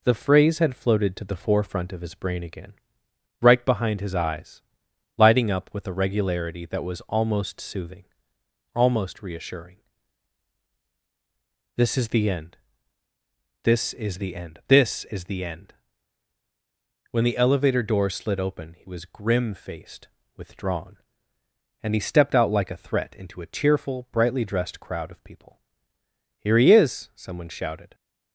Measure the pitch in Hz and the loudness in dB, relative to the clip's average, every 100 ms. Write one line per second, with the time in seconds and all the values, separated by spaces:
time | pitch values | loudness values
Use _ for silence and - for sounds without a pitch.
0 | - 120 - 147 156 156 131 127 123 107 | 0 0 4 6 6 2 -2 0 0 2
1 | 101 95 101 - - 104 101 92 87 87 | 0 -4 -8 -6 0 0 0 -4 -6 -8
2 | 85 - 92 90 85 82 95 - _ _ | -10 -6 -6 -4 -8 -14 -18 -20 _ _
3 | _ _ _ _ 120 123 - 107 113 101 | _ _ _ _ 6 6 2 0 -2 -2
4 | 98 90 80 78 - - _ _ _ _ | -2 -2 -2 -4 -12 -20 _ _ _ _
5 | _ - 110 120 110 92 - 104 - 90 | _ 6 6 6 2 -2 -4 -10 -6 -2
6 | 98 104 95 87 85 82 85 92 85 90 | -2 0 -2 -2 -4 -8 -8 -6 -6 -8
7 | - 110 113 104 98 - - 101 85 90 | -4 -2 0 -2 -4 -12 -10 -8 -8 -12
8 | - _ _ _ _ _ _ 120 127 117 | -20 _ _ _ _ _ _ 0 2 2
9 | 92 - 95 82 - 90 82 90 _ _ | -4 -8 -12 -10 -10 -14 -14 -20 _ _
10 | _ _ _ _ _ _ _ _ _ _ | _ _ _ _ _ _ _ _ _ _
11 | _ _ _ _ _ _ _ - 120 - | _ _ _ _ _ _ _ -2 0 0
12 | 117 113 104 87 80 _ _ _ _ _ | -2 0 0 -2 -6 _ _ _ _ _
13 | _ _ _ _ _ _ - 117 - - | _ _ _ _ _ _ 0 0 -2 -6
14 | 107 90 95 87 87 82 - 135 123 - | -6 -4 -6 -8 -12 -16 4 4 4 -4
15 | - 98 90 95 87 82 98 _ _ _ | -8 -10 -6 -8 -8 -10 -18 _ _ _
16 | _ _ _ _ _ _ _ _ _ _ | _ _ _ _ _ _ _ _ _ _
17 | _ 117 120 120 127 139 139 123 107 104 | _ 0 0 2 2 4 2 0 0 0
18 | 98 - - 95 95 - 82 87 - 90 | 0 -2 -4 -2 -4 -6 -16 -16 -12 -12
19 | - - 107 120 120 95 - 82 - - | -12 -6 0 0 0 -8 -12 -14 -14 -20
20 | - _ _ - 87 - 95 87 82 - | -20 _ _ -16 -16 -6 -4 -4 -6 -20
21 | _ _ _ _ _ _ _ _ 110 107 | _ _ _ _ _ _ _ _ -2 -2
22 | - 147 139 131 104 104 98 90 - 101 | 2 2 4 2 2 0 -2 -8 -4 -4
23 | 76 - 92 - 85 - 147 147 - 127 | -4 -14 -14 -12 -12 -2 0 2 -2 -10
24 | 123 - 120 127 107 95 90 - - 85 | -4 0 0 0 -2 -2 -4 -10 -8 -8
25 | 78 - - - - _ _ _ _ _ | -8 -12 -20 -20 -20 _ _ _ _ _
26 | _ _ _ _ 104 113 135 214 147 - | _ _ _ _ 2 6 8 8 6 -2
27 | - _ - 90 85 - 80 80 - _ | -16 _ -12 -10 -10 -8 -8 -8 -16 _
28 | _ _ _ | _ _ _